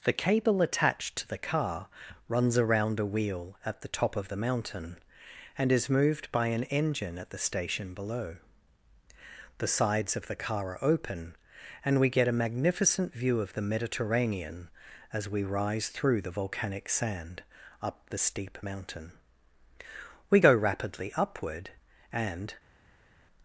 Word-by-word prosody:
The - - +4
cable 210 0 +3
attached 165 - +2
to - - -3
the - - -6
car - - -2 0.4
runs 120 0 +2
around 110 -2 +3
a 105 - +1
wheel 100 -3 -3
at - - -6
the - - -9
top - - -1
of 100 -1 -4
the 100 - -5
mountain, 105 -7 -4 0.6
and 130 -1 +2
is 130 +2 +3
moved 145 +3 +2
by 120 -1 +2
an 115 +1 0
engine 140 - -1
at 90 - -11
the - - -10
station 90 +2 -2
below. 100 -2 -6 1.2
The - - -2
sides 105 -1 +2
of - - -5
the - - -6
car 100 -4 -4
are 90 - -10
open, 100 - 0 0.5
and 140 -1 +4
we 130 0 +6
get 125 -1 +4
a 120 -1 +2
magnificent 175 - +3
view 120 -1 +1
of 100 - -6
the 110 - -4
Mediterranean 105 -6 -2 0.4
as 105 -2 -4
we 100 0 -1
rise 100 +2 -1
through 125 -7 +1
the 90 - -7
volcanic 100 +1 -5
sand 90 -7 -2 0.4
up - - -7
the - - -5
steep 95 -1 -1
mountain. 95 -4 -9 1.2
We 200 0 +8
go 180 - +11
rapidly 105 -5 0
upward, - - -3 0.4
and 105 -3 -4
110 Hz, 150 wpm, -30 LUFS, 95-125 Hz, 1.2 s, go